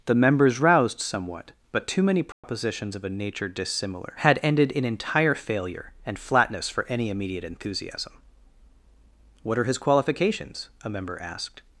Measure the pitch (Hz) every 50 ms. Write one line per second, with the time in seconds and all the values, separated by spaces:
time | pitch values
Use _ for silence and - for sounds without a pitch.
0 | _ - 120 120 127 131 147 139 143 131 117 123 147 165 175 156 123 110 - -
1 | - - - 101 90 87 85 82 - - _ _ _ _ - 113 - - - 190
2 | 190 196 190 180 156 - - _ - - 120 107 - 113 - - 110 104 98 98
3 | 98 98 95 101 104 101 - - 101 95 90 - 92 - - - - 98 92 90
4 | - - - - - 151 139 - - 151 151 147 147 135 - 143 127 120 113 101
5 | - - - 156 160 156 139 - - - 110 101 90 92 87 - - - - -
6 | - - 101 - - - 135 123 117 - 110 87 - - - - 104 - 123 120
7 | 117 107 98 101 98 95 92 90 87 82 85 - - 107 95 - - - - -
8 | - - - - _ - _ _ _ _ _ _ - _ _ _ _ _ _ _
9 | _ _ _ _ _ _ _ _ _ 110 110 120 117 120 127 - - 147 139 143
10 | 131 - 139 - 175 202 - - - - - - - - _ _ - 117 101 98
11 | 92 90 90 80 87 85 87 - - - _ - _ _ _ _